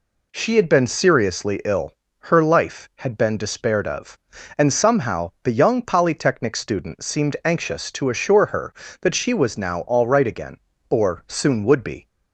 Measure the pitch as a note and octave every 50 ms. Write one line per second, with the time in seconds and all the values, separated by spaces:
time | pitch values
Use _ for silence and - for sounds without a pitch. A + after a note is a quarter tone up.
0 | _ _ _ _ _ _ - - - - A3+ A3 F3+ D3+ E3+ C#3 B2+ A#2+ - -
1 | - F#3 E3 B2+ G#2 F#2+ F2 - - G#2 G2+ - - G2+ G2+ F2+ C#2+ - _ _
2 | _ _ _ _ - - F3 E3 D#3 D#3 E3 D#3+ - - - - - _ _ _
3 | - C3+ G#2+ - A#2 A2 A2 F#2+ G#2+ G2+ - - - A#2 G#2+ G#2 F#2 D#2+ D2 -
4 | - - - _ _ _ _ - - - - - D3+ C#3+ C3 - - G#3+ A#3+ G3+
5 | B2 A#2+ F#2+ E2 E2+ F2 _ _ _ C3+ A#2 A2 D3 G#3+ B3 B3+ A#3+ - - F3
6 | F3 E3+ D3+ _ - C#3 B2 _ C3 A2+ - - - - A2 F2+ D2 E2 - _
7 | - - - D3+ D3 D3 - - _ E3 E3+ D#3+ - - D#3+ C#3+ - - - -
8 | D3 B2+ A#2 - - - G3 G#3+ F3+ - - E2+ B1+ - _ - - - - _
9 | - F#3 E3+ - - A#3+ B3 G3+ C3+ A2 - A2 G2 F2+ F2 F2 - - B2 A#2+
10 | A#2+ A#2 C#3 C#3+ C3+ A2 F2 - D2+ C2+ C#2 _ _ _ _ _ _ _ C#3+ A#2
11 | G#2+ F#2 E2+ - _ _ - - - D#3 B2+ A2 G2+ G2 D3 C#3 G#2 D#2+ C2+ C2+
12 | _ _ _ _ _ _